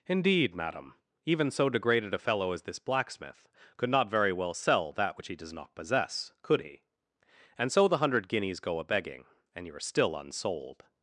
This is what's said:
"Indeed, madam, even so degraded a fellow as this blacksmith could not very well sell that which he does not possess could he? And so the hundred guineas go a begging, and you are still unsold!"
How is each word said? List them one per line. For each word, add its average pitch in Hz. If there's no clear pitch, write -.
"Indeed, 180
madam, 78
even 156
so 139
degraded 117
a 95
fellow 98
as 87
this -
blacksmith -
could 123
not 127
very 104
well 87
sell 92
that 98
which -
he 92
does 80
not 78
possess 101
could -
he? -
And 123
so 196
the 175
hundred 127
guineas 98
go 82
a 80
begging, 78
and 87
you 76
are 71
still 104
unsold!" 71